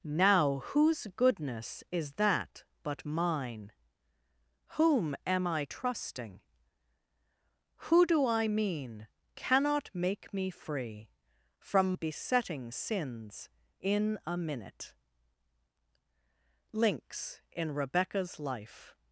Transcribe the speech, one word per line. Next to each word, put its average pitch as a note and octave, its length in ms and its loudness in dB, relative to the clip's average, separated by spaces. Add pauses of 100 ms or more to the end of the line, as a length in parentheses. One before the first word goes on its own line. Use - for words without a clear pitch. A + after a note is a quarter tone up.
Now, D#3 600 4
whose D4+ 400 2 (100)
goodness D3 760 0
is D3+ 220 -2
that F3+ 500 0 (180)
but - 240 -6
mine? D3 680 -2 (1040)
Whom B3 380 4 (120)
am F#3 180 0
I D#3+ 200 0
trusting? B2 760 -8 (1400)
Who F4 220 6
do D4 200 4
I A3+ 220 2
mean D3+ 600 -2 (280)
cannot C#4+ 560 2
make F3+ 400 -4
me F#3+ 180 -2
free A#2 600 -8 (480)
from F#3+ 380 2
besetting D#3 800 -2
sins B2 800 -6 (300)
in G#3 460 0
a F3 120 -2
minute? C#3 560 -6 (1800)
Links - 680 -2 (100)
in D#3+ 200 -2
Rebecca's F3 680 -2
Life. B2+ 560 -8 (160)